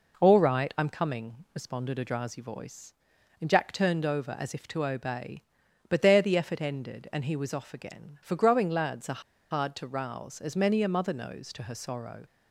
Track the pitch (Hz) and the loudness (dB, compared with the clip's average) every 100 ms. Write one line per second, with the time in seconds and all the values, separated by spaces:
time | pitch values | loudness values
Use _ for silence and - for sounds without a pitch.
0 | _ _ 180 202 156 127 143 - 151 - | _ _ 8 10 8 2 0 -2 -2 0
1 | 160 120 113 117 - - - 127 127 131 | -2 -2 -8 -14 -12 -12 -8 -6 -4 -4
2 | 120 120 120 - 117 113 117 - - _ | -2 -4 -4 -8 -10 -10 -12 -16 -20 _
3 | _ _ _ _ 156 190 - - 190 165 | _ _ _ _ 4 4 4 0 2 2
4 | 151 147 127 - 139 143 - 165 143 131 | 0 0 -4 -8 -8 -8 -8 -4 -2 -2
5 | 131 123 131 - _ _ _ _ _ 175 | -4 -6 -8 -14 _ _ _ _ _ 4
6 | 196 202 196 175 165 170 147 139 113 117 | 8 8 6 0 0 -4 -4 -6 -10 -12
7 | - 147 135 147 139 143 - 135 - - | -6 -4 -2 -2 -2 -6 -8 -14 -14 -16
8 | - 147 - 175 220 247 185 165 151 123 | -18 -20 -6 4 4 4 2 0 -2 -4
9 | - 135 - _ _ 151 139 143 135 135 | -8 -8 -10 _ _ -4 -2 -6 -8 -6
10 | 127 117 - - 156 185 196 214 202 180 | -6 -10 -12 -10 -6 0 2 2 2 0
11 | 185 135 120 - 127 - 117 117 - 123 | -2 -6 -8 -12 -14 -12 -10 -10 -8 -8
12 | 117 113 - _ _ | -8 -14 -18 _ _